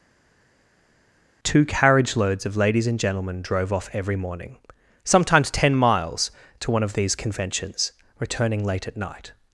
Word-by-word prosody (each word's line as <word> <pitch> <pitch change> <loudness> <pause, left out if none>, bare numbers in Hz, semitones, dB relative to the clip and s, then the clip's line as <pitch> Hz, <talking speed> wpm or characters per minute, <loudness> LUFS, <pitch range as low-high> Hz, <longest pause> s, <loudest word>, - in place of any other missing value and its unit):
Two 150 0 +4
carriage 135 -3 +4
loads 100 -3 -1
of 100 +1 -5
ladies 105 +3 +2
and 115 -1 -1
gentlemen 95 -2 -3
drove 95 +1 -2
off 95 -1 -4
every 100 -1 -3
morning, 90 -2 -9 0.5
sometimes 165 -6 +5
ten 145 -2 +3
miles, 115 -11 +2 0.3
to - - -3
one 110 -1 +1
of 105 -1 -4
these 100 -3 0
conventions, 100 -4 -4 0.3
returning 110 -3 -2
late 95 -1 -4
at - - -11
night. - - -10
105 Hz, 145 wpm, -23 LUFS, 95-120 Hz, 0.5 s, sometimes